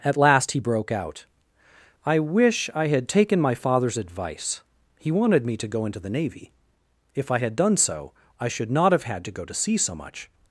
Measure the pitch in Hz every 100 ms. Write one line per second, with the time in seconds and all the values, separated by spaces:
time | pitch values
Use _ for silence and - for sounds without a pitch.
0 | 143 139 147 139 - - 117 113 107 107
1 | 82 - - _ _ _ _ _ _ _
2 | 147 160 156 196 240 226 - 156 156 139
3 | 127 202 208 190 143 120 135 127 123 113
4 | 90 90 85 76 - - _ _ _ _
5 | 156 170 233 165 120 110 110 110 110 101
6 | 98 123 160 - - _ _ _ _ _
7 | _ - 131 123 120 113 202 196 - 80
8 | 69 _ _ _ 120 - 113 139 185 170
9 | - 95 92 92 85 - - 220 - 82
10 | 65 - - _ _